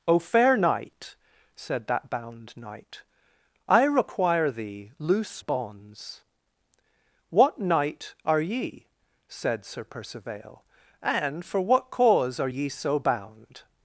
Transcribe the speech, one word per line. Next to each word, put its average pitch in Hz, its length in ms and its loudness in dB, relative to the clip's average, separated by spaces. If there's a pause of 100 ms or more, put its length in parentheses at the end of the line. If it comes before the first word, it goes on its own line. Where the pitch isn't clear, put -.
O 170 120 6
fair 247 380 4
knight, 143 580 -2 (400)
said 120 320 -6
that 123 220 -2
bound 117 480 -8
knight, 110 440 -16 (680)
I 214 160 6
require 180 680 2
thee 107 480 -8
loose 190 440 -2
bonds. 104 840 -8 (1080)
What 247 280 4
knight 160 560 -2 (100)
are 156 160 4
ye, 196 460 -6 (420)
said 117 360 -4
Sir - 200 -12
Percivale, 107 800 -12 (360)
and 165 440 -4
for 196 160 -2
what 226 300 2
cause 160 480 4
are 135 100 0
ye 135 220 -4
so 147 300 -2
bound? 110 640 -4 (220)